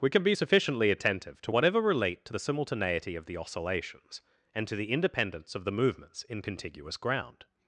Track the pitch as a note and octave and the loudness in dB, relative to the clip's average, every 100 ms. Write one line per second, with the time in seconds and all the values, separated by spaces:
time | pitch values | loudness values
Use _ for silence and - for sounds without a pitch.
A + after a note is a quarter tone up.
0 | C3+ G#3 F#3 G#3 D#3+ G3 F3+ B2 G#2+ F#2+ | 4 4 4 2 4 4 4 4 4 4
1 | A2 F#2+ - C#2 - A2+ D#3+ A3 A3 D3 | 2 0 -6 -10 0 4 4 4 2 2
2 | F#2+ F2+ - G#2+ - D3 C#3+ A#2 F#2 E2+ | 0 -2 -8 -4 -2 -2 -2 0 0 0
3 | G2 E2+ D#2+ E2+ E2 F2 E2+ F#2 - - | -2 -8 -6 -8 -6 -4 -2 -2 -4 -14
4 | _ - _ _ _ A2 A2 G#2 G#2+ C3+ | _ -18 _ _ _ -6 -4 -4 -2 0
5 | F3+ - G2+ E2+ - G2+ F#2 G2+ B2+ - | 0 0 -2 -4 -10 -6 -2 2 2 0
6 | C#2+ - - A2 G#2+ F#2 F#2 - D2 - | -12 -16 -10 -8 -6 -8 -10 -12 -12 -6
7 | A#2+ C3 A#2+ _ - _ | -2 -4 -6 _ -20 _